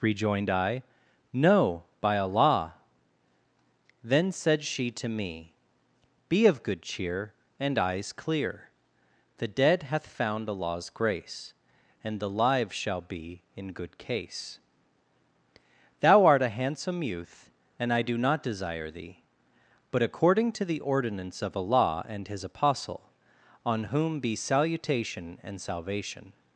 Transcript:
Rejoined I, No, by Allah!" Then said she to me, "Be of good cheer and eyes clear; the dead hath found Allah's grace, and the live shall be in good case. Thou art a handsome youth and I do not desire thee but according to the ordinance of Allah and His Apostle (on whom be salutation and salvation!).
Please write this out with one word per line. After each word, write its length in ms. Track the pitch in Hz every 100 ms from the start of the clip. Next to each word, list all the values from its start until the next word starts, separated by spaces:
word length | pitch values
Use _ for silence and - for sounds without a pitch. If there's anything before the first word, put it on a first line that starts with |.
Rejoined 480 | 110 101 104 101 101
I, 320 | 92 95 127 _ _ _ _ _
No, 520 | 123 160 202 117 85 - _
by 160 | 107 104
Allah!" 560 | 95 101 147 117 80 - _ _ _ _ _ _ _ _ _ _ _ _
Then 280 | 113 139 190
said 320 | - 165 156
she 260 | 151 - 123
to 180 | 113 120
me, 460 | 107 95 82 82 _ _ _ _ _ _ _ _
"Be 200 | 180 220
of 160 | 139
good 180 | - 87
cheer 540 | - - 90 90 107 _ _ _
and 180 | 139 123
eyes 340 | 92 92 104
clear; 600 | - - 156 104 101 - _ _ _ _ _ _ _
the 100 | 113
dead 360 | 101 139 175
hath 240 | 139 151 -
found 420 | - 113 110 107
Allah's 400 | 98 87 85 -
grace, 640 | - 113 87 - - - _ _ _ _ _
and 160 | 110 107
the 120 | 101
live 420 | 101 120 135 107
shall 280 | - - 92
be 420 | 85 90 82 87 _
in 180 | - 98
good 260 | 87 87 -
case. 600 | - 117 85 - - - _ _ _ _ _ _ _ _ _ - _ _ _ _
Thou 260 | 147 208
art 160 | 180 139
a 80 | 123
handsome 540 | 104 131 151 - 180
youth 440 | 139 87 87 - - _ _ -
and 160 | 120
I 100 | 120
do 140 | 117 117
not 260 | 127 151
desire 480 | 127 101 90 82 78
thee 300 | 82 87 - _ _ _ _ _ _ _
but 120 | 123
according 500 | 113 - 165 190 233
to 120 | 220
the 140 | 180 165
ordinance 640 | 139 135 120 101 92 -
of 140 | 101 98
Allah 480 | 92 127 92 80 -
and 220 | 104 98
His 160 | 101
Apostle 680 | 92 - 147 131 - - _ _ _ _ _ -
(on 200 | 120 110
whom 360 | 104 139 160 156
be 160 | 120
salutation 1040 | 107 - 139 165 160 - 131 110 - 85 87
and 180 | 101 98
salvation!). 720 | - 87 85 104 - - 92 _ _